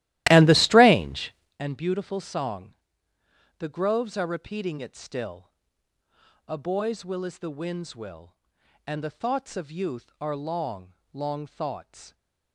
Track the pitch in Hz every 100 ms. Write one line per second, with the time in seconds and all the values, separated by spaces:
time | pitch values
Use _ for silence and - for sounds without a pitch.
0 | _ _ - 165 156 156 - 220 240 127
1 | 71 71 - _ _ _ 143 123 170 185
2 | - 196 - 170 135 98 95 _ _ _
3 | _ _ _ _ _ _ 160 160 196 226
4 | 233 202 170 170 - 214 185 147 120 -
5 | - 131 107 87 - _ _ _ _ _
6 | _ _ _ _ - 151 165 190 220 220
7 | 180 185 185 - 170 139 170 175 170 120
8 | 104 82 87 _ _ _ _ _ - 151
9 | 147 _ 233 269 - 196 143 165 185 120
10 | _ _ 151 143 151 170 143 98 92 _
11 | _ 139 147 147 147 - 151 98 - -
12 | - _ _ _ _